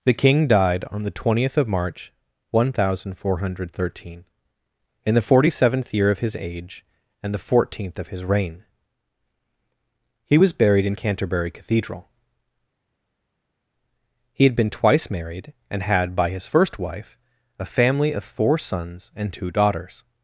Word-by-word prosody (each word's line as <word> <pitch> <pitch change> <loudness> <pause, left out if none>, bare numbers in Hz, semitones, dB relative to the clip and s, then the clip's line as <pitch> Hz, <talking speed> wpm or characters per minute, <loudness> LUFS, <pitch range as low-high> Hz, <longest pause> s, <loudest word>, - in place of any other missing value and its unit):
The 125 - +5
King 140 +5 +4
died 95 -6 +3
on 105 0 -7
the 100 - -4
twentieth 125 +5 0
of 140 - +2
March, 90 -4 -4 0.4
one 120 +4 +2
thousand 95 -3 -2
four 95 -2 -1
hundred 90 -1 -6
thirteen, 85 -1 -7 0.8
in 110 - +2
the 120 - +5
forty 130 +8 +5
seventh 130 -4 +1
year 100 -1 +3
of 100 -2 0
his 115 0 -3
age, 85 +1 -10 0.4
and 100 0 -4
the 95 - -8
fourteenth 105 -6 0
of - - -7
his 90 -1 -9
reign. 95 -2 -2 1.6
He 150 - +5
was 185 +1 +6
buried 100 -5 +4
in 100 - -1
Canterbury 95 -5 -3
Cathedral. 115 +6 -4 2.2
He 135 - +5
had 130 -3 +4
been 110 -3 +1
twice 155 +3 +3
married, 85 - -8 0.2
and 100 -2 -5
had, 90 -3 0
by 90 -1 +1
his 95 0 -8
first 165 - +2
wife, 105 +5 -9 0.4
a 95 - -5
family 135 +8 +2
of - - -5
four 150 - +1
sons 90 - -7
and 105 -2 -5
two 90 0 -7
daughters. 100 -2 -1
100 Hz, 155 wpm, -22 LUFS, 90-120 Hz, 2.2 s, was